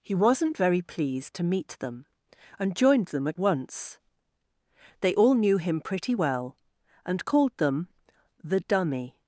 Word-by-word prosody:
He 200 - -4
wasn't 255 - +3
very 180 -1 +3
pleased 140 -6 -5
to 180 - -4
meet 180 -1 -2
them 125 0 -9 0.5
and 195 -2 -2
joined 260 -3 +5
them 145 -3 -3
at 155 - -4
once. 180 -9 -2 1.0
They 185 -1 +2
all 240 +6 +6
knew 205 -4 +4
him 165 -3 -2
pretty 190 +9 -3
well 135 - -2 0.5
and 180 0 -3
called 285 -4 +2
them 150 +3 0 0.5
the 190 +4 0
"Dummy." 140 -10 -2
180 Hz, 150 wpm, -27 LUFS, 145-200 Hz, 1.0 s, all